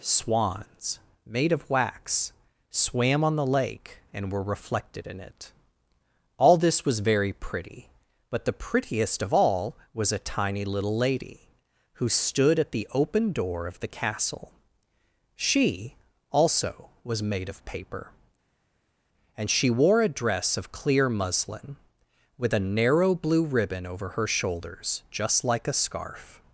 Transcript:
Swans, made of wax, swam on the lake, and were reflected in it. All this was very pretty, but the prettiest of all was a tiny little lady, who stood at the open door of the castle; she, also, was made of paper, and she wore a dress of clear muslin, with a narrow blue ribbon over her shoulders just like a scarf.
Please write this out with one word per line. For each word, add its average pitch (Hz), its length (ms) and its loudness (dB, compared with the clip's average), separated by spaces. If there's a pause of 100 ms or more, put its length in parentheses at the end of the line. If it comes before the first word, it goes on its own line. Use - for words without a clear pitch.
Swans, - 920 -2 (300)
made 131 240 0
of 151 180 -2
wax, - 640 -2 (380)
swam 131 520 2
on 156 120 2
the 147 100 0
lake, 131 540 -2 (120)
and 98 200 -6
were 98 100 -2
reflected 101 680 -6
in 95 140 -12
it. - 320 -18 (840)
All 151 180 10
this 170 300 2
was 113 160 2
very 101 320 2
pretty, - 560 -10 (420)
but 117 140 -4
the 120 80 2
prettiest - 680 -2
of 104 120 -2
all 117 420 2 (180)
was 110 200 0
a 101 60 -2
tiny 101 440 -2
little 101 340 -2
lady, - 520 -2 (460)
who 123 120 0
stood 143 520 2
at 151 120 -2
the 110 220 -4
open 202 400 0
door 87 340 -4
of - 140 -10
the 110 80 -6
castle; - 640 -6 (840)
she, 135 600 0 (340)
also, - 600 2 (120)
was 113 180 -2
made 98 280 -2
of - 160 -14
paper, - 480 -10 (1200)
and 110 140 -4
she - 200 2
wore 165 320 4
a 220 60 2
dress 110 480 -2
of 107 140 -8
clear 135 380 2
muslin, 104 720 -4 (600)
with 117 160 0
a 107 60 2
narrow 123 560 2
blue 165 260 2
ribbon 104 440 0
over 92 240 -6
her 107 180 -2
shoulders 85 840 -4
just - 320 -2
like 120 240 0
a 139 60 -2
scarf. - 680 -6 (140)